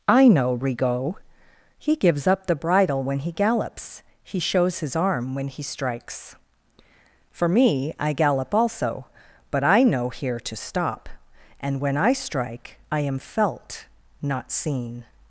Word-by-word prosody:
I 265 +1 +8
know 135 - +6
Rigaud; 130 +4 -1 0.6
he 305 0 +1
gives 170 - +2
up 190 0 +2
the 170 - +3
bridle 165 -3 +2
when 140 +1 -2
he 165 +5 -5
gallops; 205 +7 -2 0.2
he 190 - -5
shows 180 0 +1
his 150 -6 -5
arm 160 -8 0
when 135 0 -4
he 135 +2 -9
strikes. 125 -4 -6 1.0
For 175 - 0
me, 170 - +3
I 150 0 0
gallop 145 0 +1
also; 225 +1 0 0.4
but - - 0
I - - +6
know 125 - +2
here 125 -1 -5
to 115 -2 -7
stop; 105 - -4 0.5
and 140 -1 -3
when 140 0 -1
I 220 - +4
strike, 125 - -6
I 155 -1 +1
am 140 -2 -2
felt, 200 - -3 0.4
not 130 -3 -4
seen. 120 -5 -4
145 Hz, 150 wpm, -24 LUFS, 130-185 Hz, 1.0 s, I